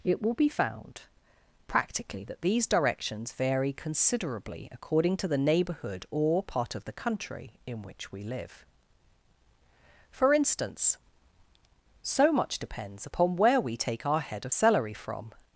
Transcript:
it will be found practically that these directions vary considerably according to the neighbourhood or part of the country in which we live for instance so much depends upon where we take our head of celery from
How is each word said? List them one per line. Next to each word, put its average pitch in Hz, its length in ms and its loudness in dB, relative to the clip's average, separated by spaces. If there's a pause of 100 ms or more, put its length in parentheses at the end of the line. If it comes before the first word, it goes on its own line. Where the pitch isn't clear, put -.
it 175 180 0
will 226 120 0
be 294 160 2
found 127 540 -4 (640)
practically - 580 -2
that - 160 -10
these 226 260 2
directions 120 640 0
vary 135 400 0
considerably 135 960 -2
according 170 460 2
to 180 100 -4
the 151 100 2
neighbourhood 147 720 0
or 156 320 2
part 120 320 -4
of - 120 -8
the - 80 -8
country 147 580 -6 (160)
in 117 160 -6
which - 280 -14
we 101 120 -10
live 110 420 -10 (1500)
for 269 220 4
instance - 640 0 (1040)
so 294 300 4
much - 280 0
depends 101 460 -8
upon 175 300 2
where 226 260 4
we 117 160 -4
take - 280 -4
our 151 160 2
head 104 240 -8
of 131 100 0
celery 156 400 4
from 107 380 -10 (240)